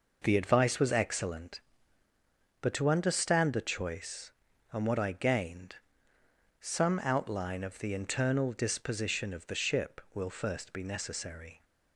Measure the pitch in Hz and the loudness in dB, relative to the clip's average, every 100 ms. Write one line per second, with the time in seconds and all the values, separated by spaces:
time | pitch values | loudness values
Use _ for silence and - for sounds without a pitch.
0 | _ _ - 101 92 123 127 - 131 120 | _ _ 4 4 6 6 6 2 2 2
1 | 117 - 95 82 87 - _ _ _ _ | 0 -2 -4 -6 -12 -16 _ _ _ _
2 | _ _ _ _ _ _ 123 - 143 160 | _ _ _ _ _ _ -2 2 2 4
3 | 180 - - 170 160 117 - - 90 82 | 2 0 2 4 4 2 -2 -4 -4 -4
4 | - - - _ _ _ _ 113 107 107 | -10 -12 -14 _ _ _ _ -2 0 0
5 | 101 92 127 123 85 90 92 - _ _ | 0 0 2 2 -2 -10 -16 -18 _ _
6 | _ _ _ _ _ _ - - 170 185 | _ _ _ _ _ _ -8 2 4 4
7 | 135 131 - 101 90 92 95 - 107 95 | 2 2 2 -4 -2 -4 -6 -4 -4 -2
8 | 95 - 127 135 135 113 113 - - 110 | -2 0 2 2 0 -2 -2 -2 -4 -4
9 | 104 - 107 85 - 95 - 135 - - | -2 -2 -4 -8 -6 -4 0 0 -2 -10
10 | - 101 92 - 107 87 - 98 92 101 | -12 -6 -6 -4 -4 -4 -8 -8 -6 -6
11 | - - 92 82 82 - _ _ _ | -6 -8 -10 -12 -16 -20 _ _ _